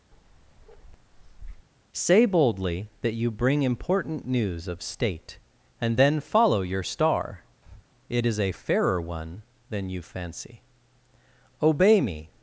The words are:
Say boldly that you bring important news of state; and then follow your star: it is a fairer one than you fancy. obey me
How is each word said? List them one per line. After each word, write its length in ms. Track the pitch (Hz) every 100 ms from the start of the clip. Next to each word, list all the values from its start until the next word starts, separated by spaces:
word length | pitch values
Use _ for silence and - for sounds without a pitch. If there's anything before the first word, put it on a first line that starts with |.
| _ - _ - - - - - - - _ - - - - - _ _ _
Say 300 | - - 196
boldly 640 | 240 180 131 98 92 85 107 _
that 120 | 120
you 160 | 113 117
bring 340 | 107 123 147
important 600 | 135 120 - 190 165 156 -
news 400 | 127 104 85 90
of 160 | 87
state; 560 | - - 113 82 - - _ _ _ _
and 200 | 117 117
then 240 | 139 151
follow 400 | - 214 226 107
your 220 | 92 95
star: 560 | 92 - 156 104 - 90 _ _ - - _ _ _
it 200 | 120 117
is 120 | 107
a 120 | 98
fairer 500 | - - 208 156 92
one 400 | 85 82 80 92 - _ _
than 180 | 104 95
you 140 | 92
fancy. 580 | - 92 87 82 - - _ _ _ _ _ _ _ _ _ _
obey 400 | 156 147 190 214
me 260 | 120 78 78 _